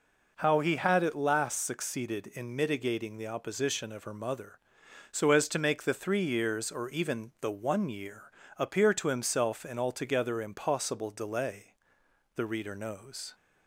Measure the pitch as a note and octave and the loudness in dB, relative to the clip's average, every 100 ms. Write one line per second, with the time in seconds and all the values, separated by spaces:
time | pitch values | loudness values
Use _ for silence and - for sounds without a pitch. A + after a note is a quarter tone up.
0 | _ _ _ - D#3 D3+ D#3 D3 F#3 F#3 | _ _ _ 0 4 4 4 2 4 4
1 | E3+ C#3+ C#3+ D3 C3+ - - B2 - C#3 | 4 0 2 4 2 -2 -4 -6 -6 -4
2 | A#2 G#2+ - C3+ A#2+ B2+ D3+ C#3 B2 A2+ | -4 -4 -6 -10 -8 -2 0 0 0 -2
3 | A2 G#2+ A2 A2+ A2+ G#2+ C#3 - A2+ G#2+ | -4 -8 -6 -6 -8 -2 -2 -2 -6 -10
4 | - G#2 A2+ C3 G2+ - _ _ - - | -10 -8 -6 -6 -8 -18 _ _ -20 -20
5 | - - D3 D3 D3+ D#3+ D3+ D3+ - C3 | -10 2 6 6 6 2 2 2 0 0
6 | - G3+ E3+ A#2 A2+ A2 A2 C3 B2 C#3+ | 0 2 2 2 2 0 -4 -6 -4 -2
7 | D#3+ A#2 A2 _ A2+ G#2 A#2+ G3 F3+ G2+ | 0 -2 -6 _ -4 -2 0 2 0 -4
8 | G2 G#2 - - - - C#3 F#3 G#3+ G3+ | -8 -12 -20 -20 -20 -4 -2 4 4 4
9 | D#3 B2+ - C#3 A#2 A2 - A#2+ B2+ - | 0 0 0 2 2 0 -8 -2 -2 -2
10 | B2 C3 A#2+ A#2 G#2+ G#2 - C#3 - A2 | 0 2 2 -2 -4 -4 0 0 0 -4
11 | G#2+ G#2 G#2+ A2 C3 G2+ - _ _ _ | -4 -6 -4 -2 -2 -6 -20 _ _ _
12 | _ _ _ - A2+ A2 G2+ G2+ A2 G2 | _ _ _ -4 -2 -2 -4 -6 -8 -8
13 | B2+ - - - _ _ | -12 -14 -14 -16 _ _